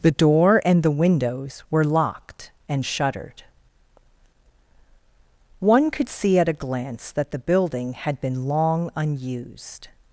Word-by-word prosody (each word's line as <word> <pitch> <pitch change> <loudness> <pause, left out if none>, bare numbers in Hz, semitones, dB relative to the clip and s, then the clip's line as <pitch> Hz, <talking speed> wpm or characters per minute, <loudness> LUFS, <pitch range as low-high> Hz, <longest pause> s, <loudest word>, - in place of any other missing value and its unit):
The 165 - +5
door 160 +7 +5
and 180 -1 +5
the 160 - +3
windows 140 -5 0
were 155 0 +2
locked 155 0 -2 0.2
and 135 -3 -2
shuttered. 140 0 -4 2.2
One 240 +10 +4
could 285 -3 -3
see 195 -6 +1
at 170 - +3
a 165 - +1
glance 130 -4 -8
that 145 0 -4
the 145 - -5
building 125 -5 -1
had 140 +1 -6
been 130 0 -4
long 160 +3 0
unused. 130 -5 -7
150 Hz, 130 wpm, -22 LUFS, 130-170 Hz, 2.2 s, The